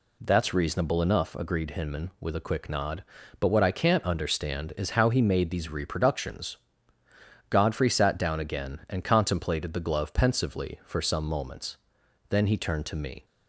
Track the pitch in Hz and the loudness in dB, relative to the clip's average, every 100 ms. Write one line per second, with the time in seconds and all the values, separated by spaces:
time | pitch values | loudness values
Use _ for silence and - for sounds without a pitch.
0 | _ _ 101 101 - 92 82 95 80 85 | _ _ 4 4 4 2 2 0 0 2
1 | 85 87 80 - 85 82 82 - 76 73 | 4 2 0 -6 -4 -2 -2 -4 -4 -4
2 | 85 _ 85 78 - 78 - 76 73 80 | -8 _ -6 -6 -4 -6 -4 -4 -4 -8
3 | - - - - 95 107 95 - 165 175 | -12 -20 -20 -2 2 4 4 2 2 2
4 | - 82 78 - 76 69 80 - 95 - | 0 -2 -2 -4 -4 -4 -6 -6 -2 2
5 | 117 123 110 92 85 87 78 76 71 92 | 4 4 4 4 2 -2 -4 -8 -6 0
6 | 127 - - - - - _ _ _ _ | 0 0 -10 -10 -12 -14 _ _ _ _
7 | _ - - - _ 101 104 - 127 - | _ -20 -20 -20 _ 4 4 4 2 4
8 | 101 - 85 80 76 73 67 67 - 95 | 2 2 -2 -2 -4 -6 -8 -10 -8 -8
9 | - 110 101 90 - 80 80 87 85 76 | 2 4 4 0 0 -4 -2 -4 -2 -2
10 | 76 - 127 - 78 - 69 - - 82 | 0 2 2 2 -4 -6 -8 -10 -6 -4
11 | - 80 78 76 65 - - - _ _ | -2 -2 -2 -4 -6 -10 -14 -14 _ _
12 | _ _ _ 101 101 104 - 78 73 80 | _ _ _ 2 2 0 0 -4 -4 -6
13 | 69 60 _ _ | -6 -10 _ _